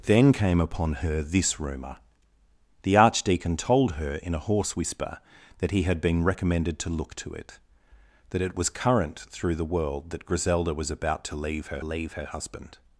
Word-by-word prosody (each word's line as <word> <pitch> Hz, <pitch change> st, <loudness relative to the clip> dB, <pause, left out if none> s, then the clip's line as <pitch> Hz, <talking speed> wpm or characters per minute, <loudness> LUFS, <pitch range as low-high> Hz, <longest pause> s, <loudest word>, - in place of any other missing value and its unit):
Then 125 Hz, +6 st, +8 dB
came 95 Hz, -7 st, +2 dB
upon 80 Hz, -1 st, -1 dB
her 80 Hz, -1 st, -2 dB
this 85 Hz, +5 st, +2 dB
rumour. 70 Hz, -3 st, -8 dB, 0.8 s
The 95 Hz, +2 st, +3 dB
archdeacon 95 Hz, -6 st, +5 dB
told 125 Hz, +7 st, +3 dB
her 75 Hz, -2 st, -5 dB
in 85 Hz, +2 st, -6 dB
a 80 Hz, -, -2 dB
hoarse 105 Hz, +4 st, 0 dB
whisper -, -, -4 dB, 0.4 s
that -, -, -1 dB
he 100 Hz, -2 st, +1 dB
had 90 Hz, -3 st, 0 dB
been 85 Hz, 0 st, +2 dB
recommended 85 Hz, -3 st, 0 dB
to -, -, -4 dB
look 80 Hz, -2 st, -5 dB
to -, -, -10 dB
it, -, -, -15 dB, 0.7 s
that 90 Hz, -, -1 dB
it 95 Hz, -1 st, -3 dB
was 90 Hz, -1 st, +1 dB
current 120 Hz, -11 st, +1 dB
through 85 Hz, -2 st, -2 dB
the 85 Hz, +1 st, -3 dB
world 80 Hz, -2 st, -3 dB
that 85 Hz, -, -10 dB
Griselda 85 Hz, -2 st, +1 dB
was 80 Hz, -1 st, -4 dB
about -, -, -3 dB
to -, -, -6 dB
leave 75 Hz, 0 st, -5 dB
her -, -, -8 dB
leave 80 Hz, 0 st, -6 dB
her -, -, -8 dB
husband. -, -, -11 dB
85 Hz, 185 wpm, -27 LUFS, 80-95 Hz, 0.8 s, Then